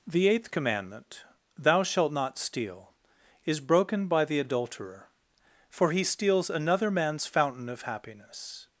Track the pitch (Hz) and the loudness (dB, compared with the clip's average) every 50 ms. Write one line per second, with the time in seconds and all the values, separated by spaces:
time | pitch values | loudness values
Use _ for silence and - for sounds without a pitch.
0 | _ - 160 175 185 196 220 233 226 - - 175 143 123 107 101 95 92 101 - | _ 0 0 4 4 4 4 2 0 -4 -4 -2 0 0 0 0 -4 -8 -14 -18
1 | - _ - - - - _ _ _ _ _ - 139 151 165 185 190 - - 190 | -18 _ -20 -20 -20 -20 _ _ _ _ _ 2 4 4 4 4 2 2 2 2
2 | 165 143 151 143 131 131 - - - - - 131 117 98 90 95 95 - _ _ | 2 2 0 -2 -4 -4 -4 -4 -6 -4 -4 -4 -6 -6 -8 -14 -18 -20 _ _
3 | _ _ _ _ _ _ _ _ _ 170 156 151 135 131 165 180 196 - 220 202 | _ _ _ _ _ _ _ _ _ -4 -4 -4 2 4 4 4 4 2 -2 -4
4 | 196 180 175 160 151 147 156 143 135 127 131 123 120 120 - - 104 95 92 98 | 0 2 2 2 2 2 0 -2 0 0 -2 -2 -2 -4 -8 -12 -12 -12 -12 -16
5 | - _ _ _ _ _ _ _ _ _ _ _ _ _ - - 185 160 160 190 | -20 _ _ _ _ _ _ _ _ _ _ _ _ _ 0 2 2 2 2 0
6 | 180 - - - 214 196 190 185 175 - - 156 151 160 180 196 214 214 196 180 | 0 0 0 0 2 2 2 2 0 -2 -4 -2 2 2 2 2 2 0 0 0
7 | 160 151 156 151 - - - 160 147 143 123 127 123 120 - - - 127 113 104 | 0 0 -2 -4 -6 0 2 2 2 2 0 -8 -8 -10 -10 -8 -6 -8 -8 -8
8 | - 113 107 104 104 - - - - - - - - _ _ _ | -10 -14 -18 -18 -20 -18 -16 -14 -12 -12 -14 -16 -18 _ _ _